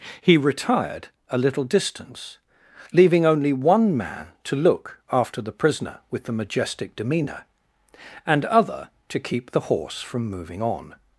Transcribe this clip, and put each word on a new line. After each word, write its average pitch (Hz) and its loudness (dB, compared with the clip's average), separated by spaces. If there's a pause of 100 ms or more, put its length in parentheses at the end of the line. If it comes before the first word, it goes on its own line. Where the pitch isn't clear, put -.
(200)
He 170 6
retired 143 0 (200)
a 127 -2
little 135 0
distance, - -4 (560)
leaving 170 6
only 147 4
one 175 4
man 80 -6 (160)
to 143 -4
look 147 0 (120)
after 123 0
the 107 -10
prisoner - -2 (100)
with 127 -6
the 123 -8
majestic 107 -6
demeanour, 139 -4 (800)
and 147 2
other 165 0 (200)
to - -4
keep - -6
the 156 2
horse 80 -4
from 117 -6
moving 90 -10
on. 76 -6 (220)